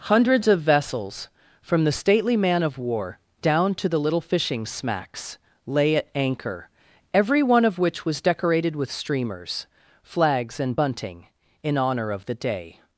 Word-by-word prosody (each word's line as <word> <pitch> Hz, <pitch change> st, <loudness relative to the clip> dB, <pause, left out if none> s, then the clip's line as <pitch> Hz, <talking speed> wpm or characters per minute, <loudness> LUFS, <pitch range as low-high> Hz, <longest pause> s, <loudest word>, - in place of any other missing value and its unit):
Hundreds 240 Hz, +2 st, +4 dB
of 205 Hz, -4 st, +6 dB
vessels, 145 Hz, -10 st, 0 dB, 0.3 s
from 165 Hz, -2 st, +1 dB
the 150 Hz, -, +3 dB
stately 215 Hz, -, +3 dB
man 180 Hz, -5 st, +2 dB
of 140 Hz, -4 st, -3 dB
war 110 Hz, -8 st, -5 dB, 0.2 s
down 170 Hz, +5 st, +3 dB
to 190 Hz, -, -2 dB
the 165 Hz, -3 st, 0 dB
little 155 Hz, +3 st, +1 dB
fishing 150 Hz, -9 st, -2 dB
smacks, 110 Hz, -4 st, -7 dB, 0.3 s
lay 145 Hz, +3 st, +2 dB
at -, -, 0 dB
anchor, 130 Hz, -2 st, -3 dB, 0.4 s
every 260 Hz, +10 st, +4 dB
one 240 Hz, -3 st, +5 dB
of 220 Hz, -5 st, +2 dB
which 175 Hz, -2 st, -1 dB
was 155 Hz, -4 st, -2 dB
decorated 170 Hz, -1 st, +1 dB
with 135 Hz, -3 st, -4 dB
streamers, 120 Hz, -, -4 dB, 0.3 s
flags 130 Hz, -8 st, 0 dB
and 130 Hz, -3 st, -2 dB
bunting 115 Hz, -, -3 dB, 0.4 s
in 145 Hz, -2 st, -1 dB
honor 130 Hz, -5 st, -1 dB
of 100 Hz, 0 st, -9 dB
the 125 Hz, -, -4 dB
day. 110 Hz, -9 st, -6 dB
150 Hz, 155 wpm, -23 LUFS, 125-175 Hz, 0.4 s, of